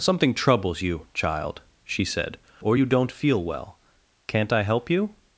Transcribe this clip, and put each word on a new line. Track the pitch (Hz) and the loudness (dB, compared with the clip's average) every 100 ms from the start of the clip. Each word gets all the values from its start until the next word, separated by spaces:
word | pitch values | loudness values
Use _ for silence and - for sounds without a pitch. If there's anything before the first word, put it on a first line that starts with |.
"Something | - 185 143 | 2 2 2
troubles | 117 - 120 95 82 | 2 2 4 2 -2
you, | 90 82 - | -2 -4 -6
child," | - 85 78 76 - - _ | -4 -2 -2 -6 -10 -18 _
she | - - | -10 -4
said, | 95 - 80 - _ - | -2 -2 -6 -10 _ -6
"or | 107 | 0
you | 123 131 | 2 4
don't | 127 123 | 2 2
feel | - 147 113 | 0 0 0
well. | 85 71 - - _ _ _ _ - | -2 -6 -10 -18 _ _ _ _ -4
Can't | 110 107 | -2 2
I | 113 | 0
help | 104 117 - | 2 -2 0
you?" | 175 208 - _ | -2 -2 -8 _